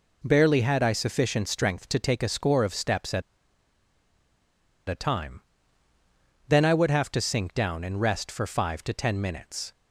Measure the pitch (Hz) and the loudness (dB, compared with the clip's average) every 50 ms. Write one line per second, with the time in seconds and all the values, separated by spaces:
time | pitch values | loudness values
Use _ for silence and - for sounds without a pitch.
0 | _ _ _ _ - 120 143 143 156 156 147 135 110 143 143 131 127 117 107 - | _ _ _ _ 0 4 6 6 6 6 6 4 4 2 2 2 2 2 0 0
1 | - 113 - - 131 - - 120 98 - - - - 104 90 85 - _ - 135 | -4 -2 0 0 0 0 0 -2 -2 -2 -2 0 0 0 0 -2 -6 _ -4 -2
2 | - - 127 - - 104 - - - 143 143 135 110 98 - - - - 104 92 | 0 0 0 0 -2 -4 -4 -2 0 2 2 2 2 0 -2 -4 -2 -2 -2 -2
3 | - - - 92 - _ _ _ _ _ _ _ _ _ _ _ _ _ _ _ | -2 -4 -6 -6 -6 _ _ _ _ _ _ _ _ _ _ _ _ _ _ _
4 | _ _ _ _ _ _ _ _ _ _ _ _ _ _ _ _ _ - 87 _ | _ _ _ _ _ _ _ _ _ _ _ _ _ _ _ _ _ -8 -8 _
5 | - 151 131 92 76 67 64 - _ _ _ _ _ _ _ _ _ _ _ _ | -2 -2 -2 -2 -4 -10 -14 -18 _ _ _ _ _ _ _ _ _ _ _ _
6 | _ _ _ _ _ _ _ _ _ - 147 147 151 160 165 160 170 151 147 147 | _ _ _ _ _ _ _ _ _ 2 4 4 6 4 4 4 4 2 2 0
7 | 135 - - 123 - - - 117 95 90 _ - 110 92 82 82 85 92 95 101 | 0 0 -2 -4 -2 -2 -2 -2 -4 -2 _ -2 -2 -2 -2 -4 -6 -4 -2 0
8 | 110 110 98 - - - - - 110 - - - 98 85 82 - - - - - | 0 0 0 -2 -6 -10 -6 -6 -6 -2 -2 -2 -2 -2 -4 -6 -6 -8 -6 -2
9 | - 120 101 98 101 92 82 - - _ - - - - _ _ _ _ | -2 -2 -2 0 -2 -4 -4 -8 -12 _ -12 -12 -10 -12 _ _ _ _